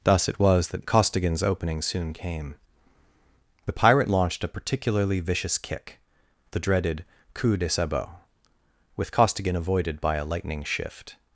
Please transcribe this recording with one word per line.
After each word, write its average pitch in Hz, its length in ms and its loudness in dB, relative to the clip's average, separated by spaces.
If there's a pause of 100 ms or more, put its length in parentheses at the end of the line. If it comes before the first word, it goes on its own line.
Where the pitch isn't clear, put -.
Thus 95 240 4
it - 120 -6
was 95 300 4
that 90 160 -8
Costigan's 90 580 2
opening 85 380 -2
soon 82 320 -4
came. 78 420 -8 (1080)
The - 80 -4
pirate 123 340 6
launched 92 360 2
a 87 40 -4
particularly 101 720 -2
vicious 90 380 -2
kick, - 420 -10 (520)
the - 80 -4
dreaded 85 460 0 (280)
"coup 110 240 2
de 87 120 -2
sabot," 78 400 -2 (880)
with - 140 -4
Costigan 98 440 2
avoided 85 460 -2
by 78 140 0
a 76 100 -4
lightning 78 380 -6
shift. - 520 -8 (200)